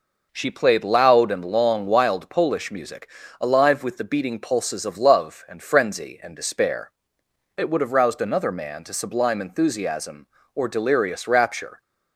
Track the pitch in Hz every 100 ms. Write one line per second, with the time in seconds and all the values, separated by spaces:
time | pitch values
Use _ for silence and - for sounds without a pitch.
0 | _ _ _ - 135 - 139 110 101 117
1 | 131 120 117 95 87 107 117 110 98 113
2 | 123 95 - - 165 98 - 98 71 65
3 | - - - - 123 131 143 143 131 -
4 | 104 143 131 113 - 123 - 104 107 92
5 | 131 110 78 - - 87 - 147 113 87
6 | 69 - 85 80 - - 101 62 - _
7 | _ _ _ _ _ - 165 156 127 131
8 | 123 - 107 165 156 90 73 76 85 98
9 | 104 113 123 107 92 123 160 113 90 78
10 | 85 73 71 _ _ - 123 113 117 139
11 | 98 85 - 123 117 - - - _ _
12 | _